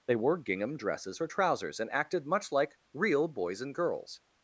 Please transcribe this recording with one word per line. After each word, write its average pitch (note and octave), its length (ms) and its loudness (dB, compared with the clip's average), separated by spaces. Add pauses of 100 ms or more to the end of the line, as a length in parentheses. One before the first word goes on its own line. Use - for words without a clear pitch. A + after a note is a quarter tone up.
They B2 80 4
wore B2+ 220 2
gingham G#2+ 400 -2
dresses F#2+ 440 -4
or E3 60 -2
trousers C#3+ 540 0
and A2 100 -2
acted D3 360 0
much F#3+ 260 -2
like D3 260 2 (160)
real E3 340 4
boys G2 320 -2
and C3+ 140 -6
girls. C3 460 -2 (240)